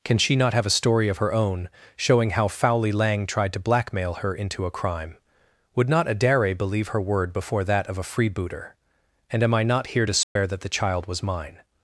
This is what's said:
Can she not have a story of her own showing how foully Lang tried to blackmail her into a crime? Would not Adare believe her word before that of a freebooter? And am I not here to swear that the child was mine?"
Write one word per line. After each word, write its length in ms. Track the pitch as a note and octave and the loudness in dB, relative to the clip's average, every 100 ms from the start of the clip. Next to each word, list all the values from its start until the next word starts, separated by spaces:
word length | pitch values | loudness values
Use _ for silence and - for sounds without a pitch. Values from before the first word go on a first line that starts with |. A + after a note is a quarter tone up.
Can 140 | - A#2 | 2 2
she 180 | - | 4
not 200 | C3+ B2+ | 2 4
have 100 | A#2 | 2
a 140 | G#2 - | 2 2
story 280 | B2 A2+ G#2 | 4 4 2
of 100 | F#2+ | 0
her 140 | G#2+ | 0
own 360 | A2 G#2 F#2 F2+ - - | 2 0 -2 -8 -14 -20
showing 360 | - - B2 A2 | -6 2 4 4
how 160 | F#2 G#2 | 2 0
foully 440 | - B2+ A#2 A2 | 2 2 2 0
Lang 360 | G#2 A2 G#2 G2 | 2 0 0 -2
tried 260 | - G2 | -2 -2
to 60 | F#2+ | -2
blackmail 560 | A2 A#2+ - G2+ F2+ | 0 0 0 -4 -4
her 180 | E2+ G2 | -4 -4
into 320 | F#2 G2 - | -4 -6 -4
a 60 | F2+ | -6
crime? 460 | - G2 E2+ D#2+ - _ _ _ _ _ | -4 -4 -4 -8 -16 _ _ _ _ _
Would 140 | - B2 | -2 2
not 180 | D#3+ D#3+ | 2 0
Adare 480 | G#2 B2 C3+ G2+ | 0 2 4 2
believe 340 | F#2 G2 G#2+ G#2 | 0 -2 -2 -2
her 120 | A2 | -2
word 300 | F#2+ G2+ F2+ | 0 0 0
before 320 | F#2+ - G#2+ | -4 -2 -2
that 220 | F#2+ G2+ - | 2 0 0
of 100 | F#2+ | -6
a 60 | |
freebooter? 720 | F2+ - A2+ F#2+ F2 - - _ _ _ _ _ _ | -4 0 0 0 -6 -8 -14 _ _ _ _ _ _
And 140 | A#2 | 2
am 100 | A#2 | 2
I 100 | A2+ | 4
not 240 | A2+ B2+ - | 2 0 0
here 200 | A#2+ G#2+ | 0 0
to 80 | |
swear 340 | G2 - G#2 G2 | 0 -2 -2 -2
that 140 | F#2+ | -4
the 80 | F#2+ | -6
child 360 | - G2+ F#2 F2 | -2 0 -2 -4
was 160 | F2+ | -6
mine?" 380 | G2+ F2 D#2 E2+ _ _ | -4 -4 -8 -16 _ _